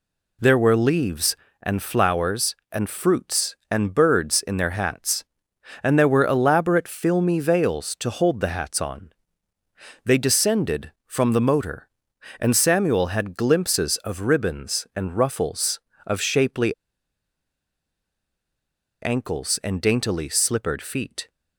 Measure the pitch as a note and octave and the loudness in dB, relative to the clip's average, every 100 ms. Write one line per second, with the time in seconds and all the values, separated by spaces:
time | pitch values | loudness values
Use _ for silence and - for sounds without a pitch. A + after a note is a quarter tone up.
0 | _ _ _ _ A#2+ C3 A2+ A2+ A#2+ E3+ | _ _ _ _ 4 6 6 4 4 2
1 | A2+ D#2 - - _ _ - G2 - A#2+ | -2 -2 -4 -4 _ _ -4 -4 -2 2
2 | F#2 F2 F2 A2 - - _ A2 G#2 - | 2 2 -2 -2 -4 -6 _ -6 -6 -2
3 | F3+ E3+ - - - - _ G#2+ G2+ G2 | 0 0 -2 -6 -6 -10 _ -2 0 2
4 | D#3+ A2 D#2 - - F#2+ F2 F#2 F#2 - | 4 4 0 -4 -2 -2 -2 -2 -6 -6
5 | - - - _ _ _ - - B2+ D3 | -6 -6 -8 _ _ _ -20 -6 2 4
6 | D3+ C3+ C3+ C3 C3 D#3+ F3 F3 E3+ - | 4 4 2 2 4 2 2 0 -2 -4
7 | E3+ F3 F3 E3+ D3 F3 C3 D#2 - - | 0 2 0 0 2 2 0 -2 -8 -6
8 | B2 - F3 B2 F2+ E2+ D2 - D2 C2 | -6 0 0 0 -4 -4 -6 -6 -6 -8
9 | F2 _ _ _ _ _ _ _ - - | -18 _ _ _ _ _ _ _ -20 -10
10 | - C3 C3 - G#3 A3 A#2+ D2 - _ | 0 0 2 2 2 0 0 -4 -6 _
11 | _ - B2 A#2 B2 D3 G2+ - _ _ | _ 0 2 4 4 2 -2 -12 _ _
12 | _ _ - - A#2 A#2+ E3 F3+ F#3+ G2+ | _ _ -20 -2 0 2 2 2 4 2
13 | F2+ G#2+ G#2 F2 A#2+ E3 F3+ - D#2 - | 2 -2 -4 -2 2 2 2 -2 -2 -2
14 | - F2 G#2 D3+ G2 C#2+ C2+ - - - | -6 -6 0 2 0 -4 -8 -8 -6 -6
15 | F#2+ F2+ C3 - E2 - - - _ _ | -4 0 -2 0 -4 -2 -6 -6 _ _
16 | - G2+ - C#3 C3+ - A#2 - _ _ | -6 -4 0 0 0 0 -2 -4 _ _
17 | _ _ _ _ _ _ _ _ _ _ | _ _ _ _ _ _ _ _ _ _
18 | _ _ _ _ _ _ _ _ _ _ | _ _ _ _ _ _ _ _ _ _
19 | - B2 - D#2 - - - F#2 A2 A#2+ | -4 -4 -4 -6 -4 -4 -4 0 2 2
20 | A2+ E2+ D2 - - A#2 E2+ C#2+ - C#3 | 0 -4 -2 -2 0 -2 -2 -6 -6 -8
21 | A2+ - - _ _ | -8 -12 -16 _ _